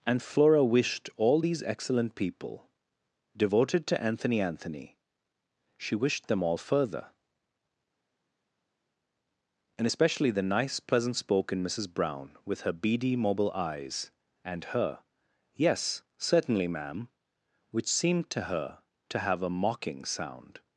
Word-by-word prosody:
And 120 +1 +2
Flora 150 +3 +6
wished 120 -1 +3
all 130 +8 +5
these 165 0 -1
excellent 115 +1 -1
people, 90 -4 -6 0.7
devoted 130 - +3
to - - +1
Anthony 115 +1 0
Anthony, 80 -5 -5 0.8
she - - -3
wished 140 +6 -1
them 100 -6 +1
all 85 0 +1
further; 140 -5 -1 2.7
and 115 - +1
especially 150 +1 +3
the 100 -3 -1
nice, 115 +8 0
pleasant 125 -1 +1
spoken 95 -5 0
Missus 95 +3 -3
Brown 75 -5 -4
with - - -4
her - - -1
beady, 120 +9 0
mobile 105 -3 +1
eyes 75 -6 -5 0.3
and 90 -2 -7
her - - -1 0.5
"Yes - - +1 0.2
certainly, 120 - +2
ma'am," 85 +8 -7 0.6
which 115 0 -3
seemed 175 -1 +2
to - - -2
her - - -5 0.3
to - - -2
have 90 0 -1
a 90 - -1
mocking 90 - -3
sound. - - -7
110 Hz, 125 wpm, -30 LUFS, 90-125 Hz, 2.7 s, Flora